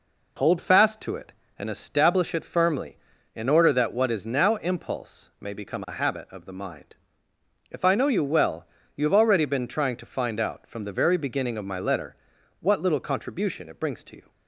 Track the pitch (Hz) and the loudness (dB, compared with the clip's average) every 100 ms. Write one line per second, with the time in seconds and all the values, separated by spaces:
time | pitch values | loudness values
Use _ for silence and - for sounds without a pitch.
0 | _ _ _ - 143 175 - 185 214 - | _ _ _ 0 2 2 4 6 6 2
1 | - 87 - _ _ _ 110 104 - 143 | -6 -6 -10 _ _ _ -6 -6 -4 2
2 | 160 180 170 165 - 170 170 135 78 - | 4 4 -2 -4 -2 0 0 0 -6 -14
3 | _ _ _ 113 117 156 165 127 113 110 | _ _ _ -6 2 4 6 4 0 0
4 | 127 110 104 131 185 226 175 185 - 80 | 0 0 -2 0 2 0 -2 -4 -4 -6
5 | - - - _ 101 101 104 110 95 90 | -8 -18 -20 _ -10 -8 -8 -8 -8 -2
6 | 139 87 - 95 92 92 98 78 - - | -2 -4 -12 -14 -12 -8 -8 -10 -18 -20
7 | _ _ _ _ _ _ _ - 185 208 | _ _ _ _ _ _ _ 0 2 4
8 | 285 220 143 156 113 82 - _ _ - | 2 2 2 2 2 0 -12 _ _ -2
9 | 151 196 226 190 147 139 123 - 135 117 | 2 4 6 4 2 0 -2 -2 -2 -2
10 | - - 120 110 104 71 _ 117 104 98 | -6 -4 -2 0 -2 -4 _ -8 -6 0
11 | 156 180 139 135 127 110 98 92 110 120 | 0 0 -2 -2 -2 -4 -4 -4 0 -2
12 | 71 _ _ _ _ _ 170 185 180 147 | -4 _ _ _ _ _ 0 2 2 -2
13 | - 131 - 117 208 - 80 78 156 117 | -2 -4 -4 -4 -4 -4 -14 -6 -6 -6
14 | - 101 _ _ | -12 -20 _ _